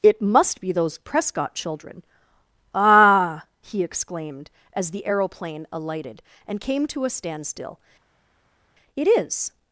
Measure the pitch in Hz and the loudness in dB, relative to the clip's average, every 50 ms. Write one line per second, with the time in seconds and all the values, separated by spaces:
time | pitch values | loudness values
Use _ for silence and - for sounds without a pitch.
0 | - 214 214 - 208 202 214 269 349 - - - - 185 170 175 165 160 - - | 6 6 4 4 -2 4 4 4 4 2 -4 -6 -6 -4 -2 0 -2 -2 -4 -8
1 | _ - - 202 - - _ - 143 - _ - - 170 156 151 - - - - | _ -2 -2 -2 -2 -2 _ -6 -6 -6 _ -10 -8 -8 -10 -10 -12 -18 -20 -20
2 | _ _ _ _ _ _ _ _ _ _ _ _ _ _ - 190 202 214 208 208 | _ _ _ _ _ _ _ _ _ _ _ _ _ _ -2 2 6 8 10 10
3 | 214 202 196 196 180 170 160 160 - _ _ _ _ - - 202 175 160 - - | 10 8 8 6 2 0 -4 -10 -14 _ _ _ _ -8 -4 -4 -4 -4 -4 -10
4 | - - 175 165 156 151 139 135 147 - _ _ _ _ - - 185 165 165 202 | -10 -10 -10 -10 -10 -10 -12 -14 -18 -20 _ _ _ _ -6 -6 -6 -6 -6 -8
5 | - 208 202 202 196 185 - - 185 165 156 151 160 _ - 165 156 160 156 160 | -4 -2 0 0 0 -2 -4 -10 -10 -10 -10 -10 -12 _ -10 -8 -6 -6 -8 -8
6 | 147 123 110 - _ _ - _ _ - 202 202 - 269 269 285 294 302 - 294 | -8 -10 -14 -16 _ _ -20 _ _ -10 -10 -8 -4 -4 -2 -2 -2 -4 -4 -4
7 | 262 254 - - - 170 156 151 147 - - - 135 - 165 _ _ _ _ _ | -4 -4 -6 -6 -8 -10 -10 -8 -10 -12 -12 -12 -12 -14 -14 _ _ _ _ _
8 | _ _ _ _ _ _ _ _ _ _ _ _ _ _ _ _ _ _ _ 262 | _ _ _ _ _ _ _ _ _ _ _ _ _ _ _ _ _ _ _ -2
9 | 302 370 480 233 165 - - - - - _ _ _ _ | 2 2 2 2 2 -2 -8 -8 -8 -10 _ _ _ _